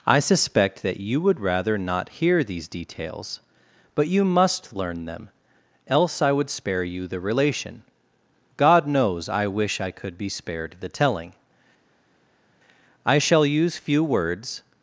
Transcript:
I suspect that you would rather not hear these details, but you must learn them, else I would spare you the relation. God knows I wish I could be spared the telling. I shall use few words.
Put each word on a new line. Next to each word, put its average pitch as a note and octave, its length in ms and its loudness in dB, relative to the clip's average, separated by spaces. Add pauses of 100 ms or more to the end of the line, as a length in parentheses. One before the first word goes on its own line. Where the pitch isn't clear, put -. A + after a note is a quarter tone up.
I B2 140 4
suspect A2+ 640 2
that F#2+ 180 -4
you A2 220 -2
would F#3 180 0
rather F#2+ 380 0
not F2+ 320 -2
hear F3 340 0
these F2+ 240 -6
details, E2 720 -10 (540)
but D3+ 140 0
you G3 180 2
must F3+ 500 2
learn F2 300 -6
them, E2+ 240 -12 (580)
else D#3+ 340 0
I C#3+ 100 2
would C#3+ 180 0
spare F#2 340 -4
you F2+ 240 -6
the F#2 120 -6
relation. A#2 640 -2 (720)
God D#3 300 6
knows G#2 420 2
I G#2 180 0
wish G2+ 340 -2
I F#2 100 -2
could F2+ 260 -10
be G2+ 120 -6
spared E2 500 -8
the F#2 100 -10
telling. F#2+ 440 -2 (1700)
I C3+ 140 4
shall D3+ 280 4
use D#3 320 0
few D3 260 0
words. G2+ 600 -2 (180)